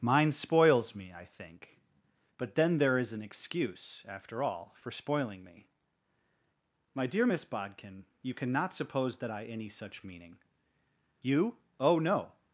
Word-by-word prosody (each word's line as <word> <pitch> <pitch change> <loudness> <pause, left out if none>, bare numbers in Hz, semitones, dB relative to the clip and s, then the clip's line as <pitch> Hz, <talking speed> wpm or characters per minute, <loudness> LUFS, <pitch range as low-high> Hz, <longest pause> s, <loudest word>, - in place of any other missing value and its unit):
"Mine 145 +5 +6
spoils 145 -6 +5
me, 95 -3 -13
I 85 +1 -14
think. 85 -1 -19 0.6
But 125 - -6
then 160 0 +4
there 130 -3 +5
is 125 -3 -2
an 110 - -7
excuse, 105 - -6
after - - -9
all, - - -4
for - - -11
spoiling 130 -11 -3
me." 90 -2 -23 1.3
"My 130 - -1
dear 220 - +2
Miss 180 - +2
Bodkin, 100 -1 -9 0.2
you 130 -1 -5
cannot 140 +9 -1
suppose 130 -3 -3
that 120 -3 -6
I 105 0 -7
any 110 -1 -9
such 105 0 -12
meaning." 85 -2 -16 0.8
"You? 160 - +2 0.2
Oh, 170 -1 +5
no! 180 +6 +1
125 Hz, 150 wpm, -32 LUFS, 100-150 Hz, 1.3 s, Mine